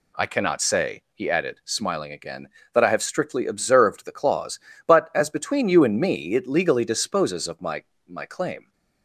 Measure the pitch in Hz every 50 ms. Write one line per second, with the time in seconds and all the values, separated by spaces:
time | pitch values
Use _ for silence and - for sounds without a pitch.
0 | _ _ _ - 95 - - 117 101 85 71 - - - 104 90 78 60 - -
1 | _ _ _ _ 101 73 85 80 71 64 - _ _ - - - 113 92 85 78
2 | 76 73 73 73 - 73 65 67 69 - _ - - _ _ 120 117 101 110 107
3 | - - - - 143 - - 127 - - 107 101 104 104 131 127 113 98 90 -
4 | - - - - - 139 95 78 82 - - - _ - - - _ - 165 160
5 | 156 - - 147 151 147 - 147 - - 277 285 254 190 180 175 143 113 101 113
6 | 170 196 123 73 73 85 104 131 127 123 135 170 190 170 139 120 117 107 113 -
7 | - - - 202 180 113 92 82 80 85 82 _ 87 82 78 76 _ _ _ _
8 | _ _ 87 80 71 _ - - 180 156 80 - _ _ _ _ _ _ _ _